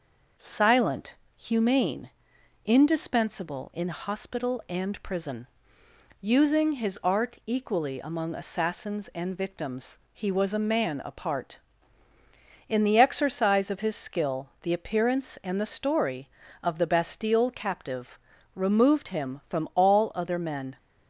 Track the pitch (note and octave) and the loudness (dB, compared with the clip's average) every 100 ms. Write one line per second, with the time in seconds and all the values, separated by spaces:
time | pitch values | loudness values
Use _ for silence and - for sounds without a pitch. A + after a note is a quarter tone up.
0 | _ _ _ _ - - G#3 B3+ F#3 C3+ | _ _ _ _ -12 2 4 6 4 -2
1 | - - _ _ - A3+ A3+ C4+ F#3 C3 | -8 -20 _ _ -2 2 4 4 2 -2
2 | - _ _ _ _ _ - B3 C#4+ D#4+ | -12 _ _ _ _ _ 4 6 6 4
3 | - A#3+ A3 - E3 C#3 - - F3 D#3+ | 2 0 0 -4 -8 -8 -8 -4 -4 -4
4 | - G#3 - B3 B3 B3 - F3+ F#3+ G3+ | -6 -6 -6 -4 -4 -4 -4 -4 -4 -6
5 | - F3+ D#3 A#2+ B2 _ _ _ _ _ | -6 -6 -4 -8 -12 _ _ _ _ _
6 | _ - G3+ B3 D4 D#4 D#4 C#4 A3 F#3 | _ -10 2 4 4 4 2 0 -4 0
7 | F3+ G3 A#3+ - - B3+ - F#3 D3 C3+ | 0 0 -2 -8 -6 -6 -2 -2 -2 -6
8 | D#3 E3 E3 D#3 - - E3+ F3 G#3 G#3 | -6 -6 -4 -6 -8 -2 -2 -2 -8 -8
9 | G3 E3+ F3+ F3+ F#3 - C#3+ B2+ - - | -8 -6 -6 -4 -6 -6 -8 -8 -12 -16
10 | _ - G#3 F#3 G3 G#3+ G#3+ A3+ G#3+ C#3+ | _ -6 -2 0 0 0 0 0 0 -4
11 | - - F3 C#3 - - _ _ _ _ | -8 -8 -4 -4 -6 -18 _ _ _ _
12 | _ _ _ - _ - - A3 G#3 G#3+ | _ _ _ -20 _ -20 -2 0 4 6
13 | C4+ - C#4+ - G#3+ G3 G3 F#3+ A3 - | 6 4 -2 0 2 2 0 -4 -2 -4
14 | - F3+ C#3+ C3 C#3 _ E3+ E3+ - A3 | -4 -2 -2 -2 -8 _ -4 -4 0 0
15 | A#3 C4+ - - F#3 F#3+ G#3+ - C#4 D#4 | 2 0 -4 -10 -4 -2 -2 -4 -2 0
16 | D#3 B2+ C3+ _ - - F3 D#3+ E3 E3+ | 0 -4 -12 _ -20 -4 -4 0 2 2
17 | E3+ - A3 A3 B3 - G#3 F3 - B2+ | 0 -4 0 2 2 -2 -6 -6 -6 -8
18 | B2 - _ _ _ - F#3+ G#3+ C4 D4+ | -8 -20 _ _ _ -2 2 6 6 4
19 | - F#3 C3+ C#3 _ E3+ D#3 - F#3+ G#3 | 0 -4 -4 -8 _ -4 0 4 6 6
20 | A3 - F3 F3 E3+ C#3+ C3+ B2 _ _ | 2 -4 -4 -2 -2 -4 -8 -12 _ _